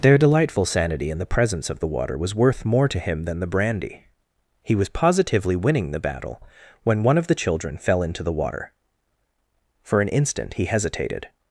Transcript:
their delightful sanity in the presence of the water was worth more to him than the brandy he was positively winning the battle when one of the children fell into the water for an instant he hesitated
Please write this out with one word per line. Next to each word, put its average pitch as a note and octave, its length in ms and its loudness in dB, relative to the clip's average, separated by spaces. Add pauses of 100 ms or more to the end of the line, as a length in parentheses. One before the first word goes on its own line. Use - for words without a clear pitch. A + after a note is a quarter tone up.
their C#3 160 8
delightful D3+ 480 4
sanity D#2+ 460 -2
in D#2 80 -6
the F#2 80 -6
presence G#2 420 0
of D#2+ 100 -6
the - 60 -2
water C2 320 -4
was F2+ 160 -4
worth B2 320 2
more B2 220 4
to A2+ 100 -4
him E2 280 -2
than E2+ 140 -4
the F#2 60 -2
brandy F#2+ 640 -4 (560)
he - 100 0
was G2 160 2
positively D#3+ 680 2
winning F#2+ 360 0
the D2+ 80 -4
battle C2+ 420 -8 (420)
when G#2+ 200 2
one C#3 160 4
of E3 80 -4
the - 80 2
children D#2+ 420 -4
fell F#2 240 2
into E2 220 -4
the E2 80 -2
water - 400 -4 (1120)
for G#2 180 2
an G2+ 60 0
instant - 480 -2
he F#2 100 0
hesitated - 600 -4 (240)